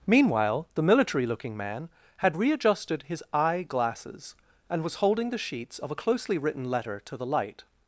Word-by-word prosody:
Meanwhile 170 - +5
the 160 - +1
military 190 - +5
looking 115 -1 -5
man 105 +10 -7 0.3
had 185 -4 +2
readjusted 215 - +2
his 170 -2 -6
eye 165 +4 +2
glasses 120 -7 -4 0.3
and 170 -2 -2
was 170 -2 -4
holding 215 +4 +2
the 240 - -3
sheets 125 - -7
of 145 - -8
a - - -4
closely 230 +1 0
written 140 -4 -3
letter 115 -5 -3
to - - -10
the - - -7
light. - - -2
160 Hz, 175 wpm, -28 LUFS, 125-205 Hz, 0.3 s, Meanwhile